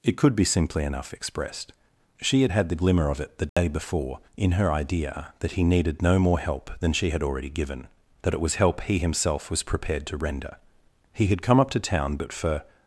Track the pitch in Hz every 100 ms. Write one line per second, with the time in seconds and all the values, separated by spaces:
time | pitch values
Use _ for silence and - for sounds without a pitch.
0 | 135 - 147 104 90 98 80 - 73 65
1 | - - - - 71 - - _ _ _
2 | _ _ - 135 131 101 85 80 92 90
3 | 76 71 69 - 76 87 87 73 - 85
4 | 65 65 _ - 95 90 95 76 73 87
5 | 73 - - _ 80 - 85 90 82 78
6 | 87 95 92 85 - 67 - - 82 -
7 | 85 76 73 67 69 76 69 65 65 _
8 | _ _ - 76 80 - 92 - - 98
9 | 87 78 87 71 - 82 - - - 76
10 | 71 73 76 69 64 - _ _ _ _
11 | _ - 101 98 - 127 131 123 - 85
12 | 69 73 - - 82 73 - _